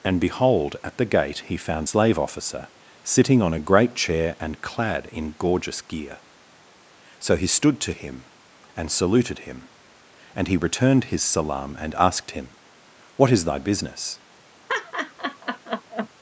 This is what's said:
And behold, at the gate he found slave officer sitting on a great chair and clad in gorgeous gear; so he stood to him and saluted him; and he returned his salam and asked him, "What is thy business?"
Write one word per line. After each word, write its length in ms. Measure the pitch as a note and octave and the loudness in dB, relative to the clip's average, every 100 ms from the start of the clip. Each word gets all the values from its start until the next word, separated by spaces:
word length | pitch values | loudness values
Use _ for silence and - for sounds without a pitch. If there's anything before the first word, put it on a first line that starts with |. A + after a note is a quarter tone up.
And 160 | G2 F#2 | 0 0
behold, 560 | - - B2+ G#2 C#2+ - | 0 2 2 2 0 -6
at 140 | - - | -10 -4
the 80 | |
gate 380 | A2+ F#2+ D2 D2 | 2 2 0 -6
he 120 | - F2 | -8 -6
found 320 | - D#2+ D#2 | -4 -4 0
slave 320 | G#2+ A2 E2 | 2 4 2
officer 500 | C#2 - - C2 - _ - - | -2 -6 -10 -10 -14 _ -20 -16
sitting 380 | - - B2+ C3 | 0 2 6 4
on 120 | F#2 | 4
a 80 | D#2+ | 0
great 340 | D2+ F#2+ B2 | 4 6 6
chair 400 | - - E2 E2 D2 | 0 -2 0 0 -4
and 220 | D#2+ D2+ | -8 -8
clad 460 | - - A2+ D2 - | -10 -4 -2 -4 -6
in 240 | D#2 D#2 D#2 | -8 -8 -2
gorgeous 420 | F2+ F2+ - - | 0 0 -2 -10
gear; 400 | - D#2+ C#2 - _ _ _ _ _ _ _ _ - - | -10 -10 -10 -14 _ _ _ _ _ _ _ _ -20 -10
so 180 | - E2+ | 0 0
he 100 | F#2 | 2
stood 340 | - D3 B2+ | 2 2 2
to 120 | - | -6
him 340 | D#2+ D2+ B1+ - _ _ - - - | -6 -10 -14 -18 _ _ -20 -14 -10
and 140 | D#2+ | -6
saluted 480 | - F#2 A#2 A#2 - | 0 4 4 2 -6
him; 320 | - B1+ - _ - _ _ - - | -12 -16 -18 _ -20 _ _ -20 -16
and 120 | - E2+ | -6 0
he 120 | F2+ | 0
returned 460 | D#2+ - B2+ C3+ | 0 2 4 4
his 180 | - D#2+ | 2 -4
salam 520 | - E2+ D2+ C#2 C#2 D2 | -2 -2 -2 -6 -8 -8
and 140 | D#2+ | -8
asked 380 | D#2+ F2+ - - | 2 2 2 -10
him, 260 | D2+ C2 - _ _ - - - - | -14 -14 -20 _ _ -20 -20 -16 4
"What 140 | C3 | 6
is 140 | A#2 | 6
thy 120 | E2 C#2 | 2 -2
business?" 600 | E2 G2+ C2 - - - _ - _ _ - A#4 - - D#4 - D4 - - A#3+ A#3 A3+ _ A#3 A3 _ | -2 -2 -4 -10 -12 -12 _ -20 _ _ -8 -8 -6 -10 -10 -10 -12 -10 -12 -12 -10 -10 _ -10 -10 _